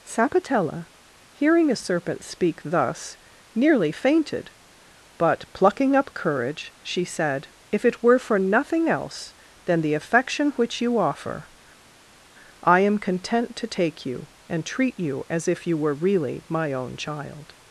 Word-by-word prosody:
Sapatella, 225 Hz, -, 0 dB, 0.4 s
hearing 315 Hz, +1 st, +4 dB
a 245 Hz, -, +2 dB
serpent 180 Hz, -3 st, -4 dB
speak 170 Hz, -4 st, -2 dB
thus, 150 Hz, -, -2 dB, 0.4 s
nearly 250 Hz, -, +4 dB
fainted; 285 Hz, -, 0 dB, 0.7 s
but, -, -, +2 dB
plucking 210 Hz, +8 st, +3 dB
up 270 Hz, 0 st, +2 dB
courage, -, -, -3 dB
she 180 Hz, -, -3 dB
said, 150 Hz, -6 st, -3 dB, 0.2 s
"If 210 Hz, +2 st, 0 dB
it 240 Hz, -1 st, +2 dB
were 245 Hz, +2 st, +7 dB
for 235 Hz, -4 st, 0 dB
nothing 255 Hz, -, +2 dB
else -, -, -3 dB, 0.3 s
than 170 Hz, -3 st, +2 dB
the 150 Hz, -1 st, 0 dB
affection 245 Hz, -, +2 dB
which 235 Hz, -3 st, -2 dB
you 240 Hz, -1 st, +1 dB
offer, 165 Hz, -8 st, -3 dB, 1.1 s
I 175 Hz, +2 st, +7 dB
am 205 Hz, +1 st, +3 dB
content 230 Hz, +5 st, -2 dB
to 235 Hz, -, -6 dB
take 170 Hz, -7 st, -3 dB
you, 130 Hz, +3 st, -8 dB, 0.2 s
and 165 Hz, -2 st, -4 dB
treat 255 Hz, -4 st, -1 dB
you 145 Hz, -7 st, -4 dB
as 165 Hz, +1 st, -3 dB
if 175 Hz, -1 st, -1 dB
you 170 Hz, -2 st, 0 dB
were 150 Hz, -1 st, 0 dB
really 185 Hz, +3 st, -1 dB
my 160 Hz, -3 st, -2 dB
own 130 Hz, -1 st, -7 dB
child." 150 Hz, 0 st, -10 dB
195 Hz, 145 wpm, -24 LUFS, 160-245 Hz, 1.1 s, were